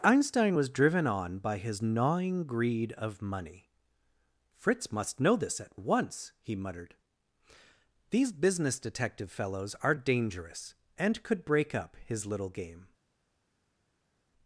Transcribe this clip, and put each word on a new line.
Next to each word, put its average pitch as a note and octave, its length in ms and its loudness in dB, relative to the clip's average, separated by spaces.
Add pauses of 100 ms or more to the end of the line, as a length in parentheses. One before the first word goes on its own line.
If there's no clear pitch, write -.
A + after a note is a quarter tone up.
Einstein A3+ 540 6
was C#3 140 4
driven D#3 360 4
on F#2+ 340 0
by G#2 180 -2
his G#2 240 -4
gnawing E3 600 2
greed A#2 500 0
of G#2+ 260 -8
money. F#2+ 480 -8 (880)
"Fritz - 380 -2
must G#2 260 -4
know F#3 160 6
this - 240 -4
at - 180 -16
once," E3 640 -2
he A2 160 -6
muttered. F2+ 380 -8 (1160)
These B3 220 2
business E3 480 0
detective A2 500 -6
fellows G2 520 -6
are C#3+ 120 2
dangerous, A2+ 840 -2 (240)
and G#3+ 240 0
could G3+ 200 -2
break D3+ 300 0
up F#2+ 320 -6
his G#2 220 -4
little G2 220 -4
game. F2+ 380 -12 (1600)